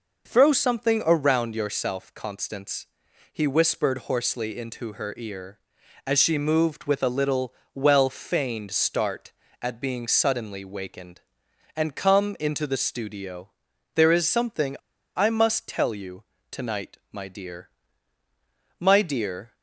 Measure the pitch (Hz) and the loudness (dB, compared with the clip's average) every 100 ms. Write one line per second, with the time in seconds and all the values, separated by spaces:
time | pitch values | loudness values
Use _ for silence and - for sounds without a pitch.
0 | _ _ - 233 294 285 254 233 226 226 | _ _ 2 6 6 6 0 0 0 2
1 | 165 165 139 131 117 110 104 - 110 95 | 4 4 4 2 0 -2 -4 -2 -4 -4
2 | - - 107 101 - 101 98 - - _ | -10 -10 -10 -8 -8 -8 -8 -10 -12 _
3 | _ _ _ - 151 139 160 - 143 127 | _ _ _ -2 2 4 2 2 0 0
4 | - 127 - 123 110 104 117 - 117 101 | -2 -2 -2 -4 -6 -6 -8 -8 -8 -6
5 | 104 110 113 98 92 101 _ _ _ - | -8 -6 -6 -6 -10 -16 _ _ _ -12
6 | - 143 - 151 147 160 165 147 147 139 | -2 2 2 2 2 2 2 -2 -2 0
7 | 127 123 135 131 127 _ _ 139 139 139 | 2 2 0 0 -2 _ _ 2 6 6
8 | 131 - - 165 135 113 101 104 - 127 | 4 0 -4 -2 0 -4 -6 -4 -2 0
9 | 104 95 - _ _ _ 123 117 135 127 | -2 -4 -12 _ _ _ -8 -4 -4 -4
10 | 117 - 147 123 110 98 95 98 95 - | -2 0 2 0 -4 -8 -8 -8 -8 -10
11 | 90 87 _ _ _ _ _ - 156 - | -16 -18 _ _ _ _ _ -4 -4 0
12 | 190 196 208 202 151 147 147 131 - - | 4 4 2 -2 -4 -2 -2 -2 -2 -4
13 | 107 101 95 90 95 _ _ _ _ - | -8 -6 -8 -10 -12 _ _ _ _ 2
14 | 160 170 165 233 240 - 139 135 _ _ | 4 4 0 -2 -2 -2 -4 -4 _ _
15 | _ - 214 226 226 - - - 135 104 | _ -2 0 2 2 0 -6 -2 -2 -2
16 | 95 92 _ _ _ - 120 104 98 - | -8 -12 _ _ _ -8 -4 -4 -6 -14
17 | _ 107 98 98 90 87 90 _ _ _ | _ -10 -10 -10 -10 -10 -14 _ _ _
18 | _ _ _ _ _ _ _ _ 180 202 | _ _ _ _ _ _ _ _ 4 4
19 | 180 135 101 90 117 _ | 4 -2 -2 -6 -12 _